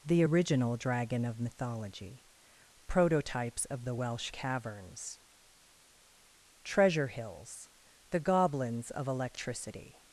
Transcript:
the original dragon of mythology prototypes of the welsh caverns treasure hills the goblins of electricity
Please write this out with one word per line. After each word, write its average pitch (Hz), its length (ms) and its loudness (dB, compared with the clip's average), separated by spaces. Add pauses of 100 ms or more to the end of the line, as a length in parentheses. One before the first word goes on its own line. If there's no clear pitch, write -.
the 170 200 4
original 147 560 4
dragon 120 480 0
of 117 160 -4
mythology 117 840 -6 (640)
prototypes 147 760 2
of 123 200 -6
the 123 120 -4
welsh 120 360 -4
caverns 110 920 -8 (1400)
treasure 170 420 4
hills 110 640 -12 (420)
the 180 80 0
goblins 143 720 2
of 139 160 -4
electricity 127 880 -6 (180)